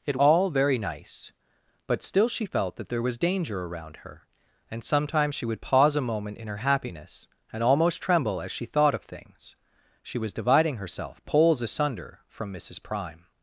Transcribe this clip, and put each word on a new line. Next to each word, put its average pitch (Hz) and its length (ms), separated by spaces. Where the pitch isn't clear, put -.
It 131 120
all 160 360
very 135 280
nice; 82 540
but 120 160
still 220 280
she - 160
felt 98 320
that - 140
there 117 120
was 120 160
danger 165 460
around 82 340
her, 82 300
and 117 140
sometimes 147 500
she - 120
would 113 140
pause 143 360
a 131 140
moment 104 280
in 110 80
her 104 120
happiness, 117 680
and 113 100
almost 151 400
tremble 113 380
as 92 120
she - 140
thought 151 280
of - 80
things. - 540
She - 140
was 110 160
dividing 131 420
herself 90 500
poles 156 340
asunder 120 680
from 101 240
Missus 90 260
Prime. 85 480